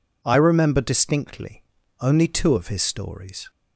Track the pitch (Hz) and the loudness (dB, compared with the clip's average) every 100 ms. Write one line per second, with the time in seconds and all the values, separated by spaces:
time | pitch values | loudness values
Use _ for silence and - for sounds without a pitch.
0 | _ _ 117 131 165 165 156 139 123 127 | _ _ 0 4 4 4 2 0 -2 -2
1 | - 147 - - 98 107 _ _ _ _ | -2 -4 -6 -14 -16 -16 _ _ _ _
2 | 123 156 165 - 175 113 - 101 - - | 2 2 2 0 2 0 -2 -6 -6 -6
3 | 95 85 95 - - _ _ | -10 -12 -16 -16 -18 _ _